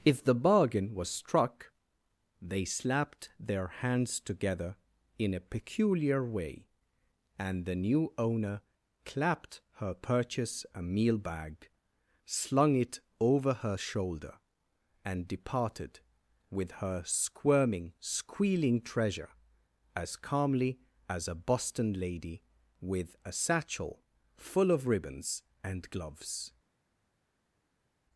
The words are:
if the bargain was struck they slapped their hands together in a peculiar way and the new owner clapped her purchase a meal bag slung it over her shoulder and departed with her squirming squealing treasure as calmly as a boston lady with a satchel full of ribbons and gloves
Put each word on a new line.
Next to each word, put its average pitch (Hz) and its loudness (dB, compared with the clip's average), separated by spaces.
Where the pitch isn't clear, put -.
if 143 4
the 127 6
bargain 120 4
was 90 -4
struck - 0
they 95 -2
slapped - -2
their 101 -2
hands 123 0
together 92 -2
in 104 2
a 90 -8
peculiar 151 0
way 104 -6
and 95 -4
the 90 -2
new 120 0
owner 113 0
clapped - -4
her 98 -4
purchase 120 -2
a 95 -10
meal 104 2
bag 80 -8
slung 139 2
it 123 0
over 131 4
her 104 -2
shoulder 85 -4
and 92 -4
departed 107 -4
with 95 -4
her 92 -4
squirming 120 2
squealing 160 0
treasure 98 -2
as 90 -6
calmly 135 0
as 90 -4
a 87 -4
boston 113 0
lady 87 -4
with 90 -4
a 98 -10
satchel - -2
full 190 2
of 135 2
ribbons 78 -2
and 92 -6
gloves - -8